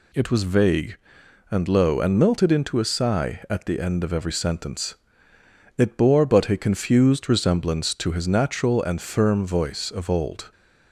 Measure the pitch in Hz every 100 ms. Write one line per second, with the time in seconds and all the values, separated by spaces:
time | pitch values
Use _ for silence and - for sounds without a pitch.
0 | _ 143 123 117 95 101 101 80 85 -
1 | _ - _ _ _ 101 87 95 85 67
2 | 90 98 190 233 180 151 139 123 110 -
3 | 120 98 65 - - 98 - 87 90 87
4 | 85 85 82 - 87 82 73 62 - -
5 | _ _ _ _ _ _ _ - 120 -
6 | 120 143 147 104 - 98 107 98 - 123
7 | 131 139 - 113 95 87 82 80 80 -
8 | - 87 87 101 135 - 123 120 - 87
9 | - - 107 101 92 87 76 - - 98
10 | 90 90 71 - - _ _ _ _